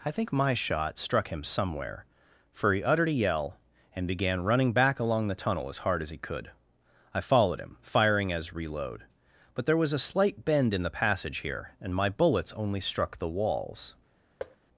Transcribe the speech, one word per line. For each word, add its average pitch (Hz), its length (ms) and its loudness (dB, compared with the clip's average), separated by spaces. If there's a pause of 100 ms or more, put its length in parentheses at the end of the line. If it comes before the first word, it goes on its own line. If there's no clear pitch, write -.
I 151 80 -2
think 226 220 -2
my 135 220 4
shot 78 440 -2
struck - 300 2
him 76 160 -6
somewhere, 73 640 0 (480)
for 101 200 2
he 98 80 0
uttered 156 280 2
a 151 100 0
yell 80 380 0 (400)
and 90 100 -2
began 92 380 0
running 123 280 2
back 131 280 2
along 113 260 0
the 101 80 -2
tunnel 85 340 -2
as 69 100 -8
hard 90 240 -2
as 76 80 -6
he 80 80 -12
could. - 340 -8 (600)
I 95 80 -2
followed 95 400 2
him, - 220 -14
firing 104 500 2
as 85 220 -4
reload. 76 500 -6 (520)
But 127 100 -4
there 160 100 4
was 160 160 2
a 147 60 2
slight - 460 0
bend 139 280 4
in 90 120 0
the 85 60 0
passage 98 480 0
here, 62 420 -8
and 92 160 -4
my 98 140 2
bullets 113 420 2
only 101 280 -4
struck - 380 -2
the 85 100 -4
walls. 85 680 -4 (800)